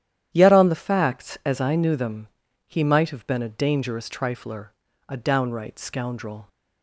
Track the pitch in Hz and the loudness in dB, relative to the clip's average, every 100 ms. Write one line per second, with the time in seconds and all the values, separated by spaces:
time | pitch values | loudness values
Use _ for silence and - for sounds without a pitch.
0 | _ _ _ 165 190 196 185 160 - 196 | _ _ _ 6 8 8 6 2 -2 0
1 | 147 123 - - - 131 131 160 165 143 | 0 -2 -14 -6 -4 -2 0 0 0 0
2 | 120 107 107 _ _ _ _ 165 147 147 | -4 -6 -14 _ _ _ _ -2 2 2
3 | 160 127 - 127 117 107 143 143 127 113 | 2 -6 -6 -4 -4 -2 0 0 -2 -6
4 | - - 123 120 113 110 104 _ _ _ | -10 -6 -6 -6 -10 -12 -14 _ _ _
5 | - 131 127 139 123 117 107 - - 131 | -12 -6 -2 0 -2 -6 -10 -14 -10 -8
6 | 123 120 110 107 104 _ _ _ | -6 -8 -10 -12 -16 _ _ _